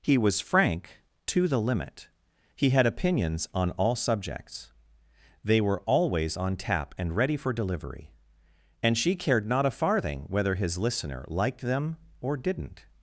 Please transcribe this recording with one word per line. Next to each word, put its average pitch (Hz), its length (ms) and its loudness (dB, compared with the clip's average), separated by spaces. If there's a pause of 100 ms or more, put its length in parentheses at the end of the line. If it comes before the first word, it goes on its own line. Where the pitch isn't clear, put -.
He 143 160 4
was 107 240 4
frank, 123 600 0 (260)
to 180 200 2
the 135 140 2
limit; 107 480 -4 (460)
he 139 140 2
had 127 180 4
opinions 117 680 0
on 92 180 2
all 110 240 0
subjects; - 760 -6 (720)
they 110 180 4
were 101 200 2
always 110 560 2
on 92 200 -2
tap 85 400 -4
and 85 180 -2
ready 139 220 0
for 131 160 -4
delivery, 85 580 -6 (720)
and 117 160 2
she 180 180 0
cared 113 320 2
not 131 180 0
a 135 60 2
farthing 87 560 -2
whether 95 280 2
his 90 220 -2
listener 90 500 -4
liked 95 340 -2
them 139 360 -2 (240)
or 139 160 -4
didn't. 139 480 -6 (180)